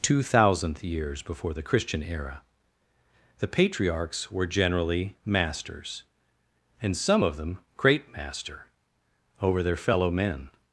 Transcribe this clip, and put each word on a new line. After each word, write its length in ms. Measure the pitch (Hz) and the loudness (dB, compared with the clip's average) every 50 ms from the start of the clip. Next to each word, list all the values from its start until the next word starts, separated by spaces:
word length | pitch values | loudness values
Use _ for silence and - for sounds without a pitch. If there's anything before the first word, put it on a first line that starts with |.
Two 220 | - - 143 139 127 | 2 2 2 2 2
thousandth 600 | - - 117 107 101 92 85 - 82 78 - - | 4 6 6 6 6 4 2 -2 -4 -4 -6 -6
years 380 | 87 82 80 78 73 71 73 | -6 -4 -4 -4 -6 -6 -8
before 320 | - - 85 - - 85 76 | -8 -10 -10 -6 -6 -6 -6
the 80 | 76 | -6
Christian 400 | 73 - - 113 - - - 78 | -2 0 0 0 0 -2 -6 -6
era, 400 | 76 85 85 78 71 67 69 - _ _ _ _ _ _ _ _ _ _ _ _ _ _ _ _ _ _ _ | -6 -6 -8 -8 -8 -10 -12 -14 _ _ _ _ _ _ _ _ _ _ _ _ _ _ _ _ _ _ _
the 100 | _ - | _ -6
patriarchs 840 | - - - 185 190 196 - 101 87 82 80 85 82 - - - - | -2 2 2 2 2 2 0 0 0 0 -2 -4 -6 -6 -10 -10 -6
were 160 | 95 92 92 | -4 -4 -2
generally 680 | 87 85 98 95 87 90 87 85 82 85 87 92 101 - _ _ | 0 2 2 2 2 2 2 0 0 0 -2 -2 -4 -8 _ _
masters, 800 | 107 101 95 85 80 76 - - - 78 73 - - - - - _ _ _ _ _ _ _ _ _ _ _ _ _ _ _ | 0 2 2 2 0 -2 -8 -10 -12 -14 -14 -14 -14 -14 -14 -16 _ _ _ _ _ _ _ _ _ _ _ _ _ _ _
and 160 | - 101 90 | -4 -2 -2
some 260 | - - - 202 220 | 0 2 2 4 4
of 140 | 104 85 73 | 4 2 0
them 240 | 71 78 82 92 - _ _ _ | -2 -6 -6 -8 -8 _ _ _
great 360 | - - 135 143 151 - - | 4 4 4 4 4 0 -12
master, 560 | - - 73 73 - - - - 73 - - _ _ _ _ _ _ _ _ _ _ _ _ _ _ _ | -14 -12 -12 -10 -10 -12 -12 -12 -14 -14 -18 _ _ _ _ _ _ _ _ _ _ _ _ _ _ _
over 200 | 101 95 92 92 | 2 2 2 2
their 160 | 85 90 87 | 2 0 0
fellow 320 | 82 - - 95 92 90 87 | 0 2 2 2 4 4 2
men. 400 | 85 90 101 101 78 67 67 - _ _ _ _ | 2 2 0 0 -2 -4 -10 -16 _ _ _ _